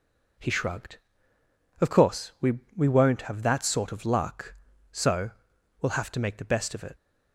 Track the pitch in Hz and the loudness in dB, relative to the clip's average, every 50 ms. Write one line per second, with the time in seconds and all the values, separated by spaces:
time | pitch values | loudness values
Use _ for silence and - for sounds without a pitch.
0 | _ _ _ _ _ _ _ _ - 123 - - - 92 87 - - - - _ | _ _ _ _ _ _ _ _ -6 -4 -4 -2 -4 -4 -6 -8 -14 -18 -20 _
1 | _ _ _ _ _ _ _ _ _ _ _ _ _ _ _ - 175 - - 185 | _ _ _ _ _ _ _ _ _ _ _ _ _ _ _ -2 -2 4 6 6
2 | 139 92 - - - - _ _ - 127 120 120 _ _ _ 202 147 139 127 131 | 6 6 4 -6 -12 -14 _ _ 0 0 0 -2 _ _ _ 0 0 4 6 6
3 | 135 135 127 - - - 107 107 113 117 123 139 - - - 120 104 - - 104 | 6 6 4 0 -4 -10 -8 -2 0 0 0 0 -2 -2 -2 -2 -4 -4 -8 -6
4 | - 113 120 107 85 - - - - - - - _ _ _ _ _ _ _ - | -2 0 0 0 0 -2 -8 -14 -16 -16 -18 -20 _ _ _ _ _ _ _ 0
5 | - 135 90 87 95 104 - _ _ _ _ _ _ _ _ _ - 131 - 117 | 0 0 0 0 -4 -8 -10 _ _ _ _ _ _ _ _ _ -4 -2 -2 -2
6 | 107 - - 127 117 104 - - - - 123 110 - - - - - - - _ | -6 -4 -4 -4 -4 -4 -4 -6 -2 0 0 0 0 -6 -8 -10 -12 -14 -16 _
7 | _ _ _ _ _ _ | _ _ _ _ _ _